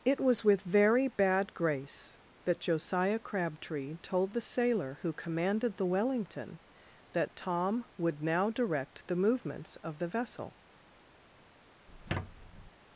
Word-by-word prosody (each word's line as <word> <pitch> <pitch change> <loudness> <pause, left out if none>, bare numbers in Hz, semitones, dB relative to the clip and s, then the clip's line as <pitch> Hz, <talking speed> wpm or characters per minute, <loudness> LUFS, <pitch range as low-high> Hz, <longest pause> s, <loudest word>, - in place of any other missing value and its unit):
It 270 +2 +3
was 250 -4 +3
with 205 -3 +6
very 210 +7 +6
bad 195 -4 +2
grace 145 -5 -3 0.3
that 175 -1 +1
Josiah 180 +5 +1
Crabtree 160 -7 -4
told 190 +2 0
the 235 - 0
sailor 220 - 0
who 165 -2 -1
commanded 190 +8 -1
the 190 - 0
Wellington 205 +3 -1 0.5
that - - 0
Tom 190 +6 -1
would 170 -4 -1
now 170 +6 +2
direct 215 - -2
the 180 - -1
movements 190 - 0
of 155 -1 -7
the 175 - -1
vessel. 230 +7 -5
185 Hz, 120 wpm, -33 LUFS, 165-220 Hz, 0.5 s, with